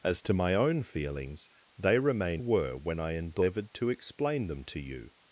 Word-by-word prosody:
As 90 -1 +1
to 110 - +3
my 90 0 +3
own 150 +6 +4
feelings 75 - -5 0.3
they 120 - +5
remain 105 - +1
were 110 - +1
when 80 +4 -4
I 80 0 -2
endeavoured 90 +6 -1
to 120 0 0
explain 145 0 -1
them 70 -4 -7
to - - -6
you. 65 -2 -11
90 Hz, 180 wpm, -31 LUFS, 75-120 Hz, 0.3 s, they